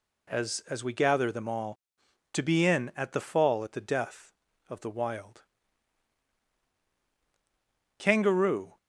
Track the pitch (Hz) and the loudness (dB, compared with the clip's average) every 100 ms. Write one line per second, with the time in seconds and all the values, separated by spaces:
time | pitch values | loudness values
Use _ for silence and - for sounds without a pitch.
0 | _ _ - 120 113 - - 127 123 120 | _ _ -6 -4 -4 -8 -8 -6 -6 2
1 | 143 139 120 113 110 113 110 107 _ _ | 2 4 2 -2 -4 -4 -6 -10 _ _
2 | _ _ _ - 143 165 175 160 120 - | _ _ _ -4 2 4 4 2 -2 -6
3 | 135 - - 160 151 113 110 - 110 135 | -4 -4 -2 2 2 2 -4 -10 -4 -2
4 | 113 - - _ _ _ _ 120 113 107 | -2 -10 -20 _ _ _ _ -10 -10 -4
5 | 120 110 101 - _ _ _ _ _ _ | -4 -6 -12 -20 _ _ _ _ _ _
6 | _ _ _ _ _ _ _ _ _ _ | _ _ _ _ _ _ _ _ _ _
7 | _ _ _ _ _ _ _ _ _ _ | _ _ _ _ _ _ _ _ _ _
8 | 196 220 202 185 190 113 95 _ | 2 4 4 4 2 0 -4 _